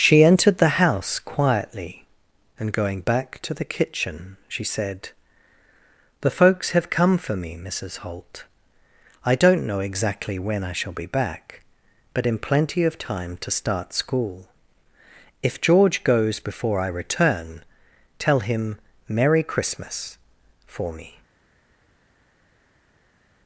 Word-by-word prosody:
She 155 0 +10
entered 185 +4 +7
the 165 +1 +4
house 160 - +2
quietly - - -2 0.5
and 110 -1 -4
going 100 -3 -2
back 125 +7 -2
to - - -5
the - - -6
kitchen 95 +5 -4
she 125 -4 -6
said: 100 -3 -4 1.1
"The - - +2
folks 185 +1 +5
have 175 -1 +2
come 180 +2 +4
for 170 -11 -5
me, 85 -3 -8
Missus 90 +2 -7
Holt. - - -13 0.8
I 125 0 +4
don't 180 +1 +5
know 100 -2 -3
exactly 100 0 -3
when 105 +1 -3
I 90 - -6
shall 90 - -4
be - - -8
back, - - -5 0.5
but 125 - -2
in 115 -2 0
plenty 150 - +1
of 160 0 0
time 90 -1 -7
to - - -7
start - - -2
school. 100 -8 -3 1.0
If - - -1
George 185 +1 +5
goes 110 -5 +2
before 105 0 -3
I 95 - -2
return, 85 -2 -1 0.5
tell 145 -3 +3
him 110 -2 -4 0.3
'Merry 140 +9 +3
Christmas,' - - -5 0.5
for 85 - -7
me." 80 +1 -16
110 Hz, 130 wpm, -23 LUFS, 95-155 Hz, 1.1 s, She